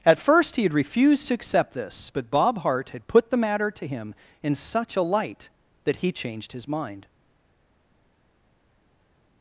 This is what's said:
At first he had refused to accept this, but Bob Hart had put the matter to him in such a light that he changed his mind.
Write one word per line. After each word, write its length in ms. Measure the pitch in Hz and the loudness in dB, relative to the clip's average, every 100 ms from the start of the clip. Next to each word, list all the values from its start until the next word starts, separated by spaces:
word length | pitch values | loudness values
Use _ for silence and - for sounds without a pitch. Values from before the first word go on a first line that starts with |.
At 120 | 170 160 | 6 4
first 380 | - 330 277 | 6 4 4
he 80 | - | 0
had 100 | 196 | 2
refused 540 | 147 135 226 277 285 - | 2 0 2 4 4 0
to 60 | |
accept 420 | 240 - - - | -4 0 0 0
this, 360 | 131 101 - - | -6 -8 -10 -6
but 220 | 143 117 | -6 -2
Bob 300 | 143 202 220 | 2 2 0
Hart 300 | 156 131 - | -2 -2 -4
had 160 | 123 - | -14 2
put 240 | 226 - | 2 4
the 60 | 247 | -2
matter 340 | 214 208 208 | 0 -2 -4
to 160 | - | -6
him 280 | 147 131 107 - - _ | -8 -8 -8 -14 -20 _
in 120 | 151 | -4
such 420 | 143 - 226 233 196 | -2 -2 -4 -2 -2
a 40 | |
light 480 | 170 202 156 - - _ _ _ | 0 0 -2 -10 -20 _ _ _
that 120 | - 139 | -4 0
he 140 | 180 | -2
changed 400 | - 123 110 - | -4 -10 -10 -12
his 160 | 127 127 | -12 -8
mind. 400 | 156 127 101 - _ _ _ _ _ _ _ _ _ _ _ _ _ _ _ _ _ _ _ _ _ _ _ | -8 -8 -12 -20 _ _ _ _ _ _ _ _ _ _ _ _ _ _ _ _ _ _ _ _ _ _ _